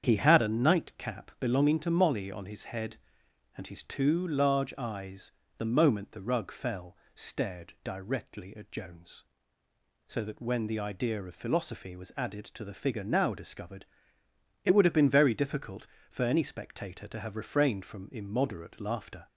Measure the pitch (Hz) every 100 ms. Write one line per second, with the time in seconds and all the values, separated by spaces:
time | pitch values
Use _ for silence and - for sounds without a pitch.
0 | - 104 131 160 110 113 135 180 - -
1 | - 107 - _ 127 131 147 156 170 170
2 | 175 113 95 104 98 104 - 117 110 -
3 | _ _ _ _ _ - - - - -
4 | 139 170 180 139 143 139 139 - 120 101
5 | 98 98 - _ _ _ 113 127 160 104
6 | 95 104 98 123 98 - 131 98 87 _
7 | _ - - - 110 90 85 - - 95
8 | 98 127 - - 92 107 104 - 87 85
9 | 85 - _ _ _ _ _ _ _ _
10 | _ - 107 - 120 123 110 110 104 101
11 | 120 107 92 - 117 160 - 107 95 90
12 | 90 - 120 104 104 - 101 101 143 107
13 | 98 170 160 98 87 - 87 95 - _
14 | _ _ _ _ _ _ - 202 175 151
15 | 143 143 143 110 139 139 - 98 - -
16 | _ - 120 151 165 - - - 101 -
17 | - 110 110 104 - 143 147 101 - 101
18 | 95 117 101 113 135 87 82 - 104 113
19 | - 87 -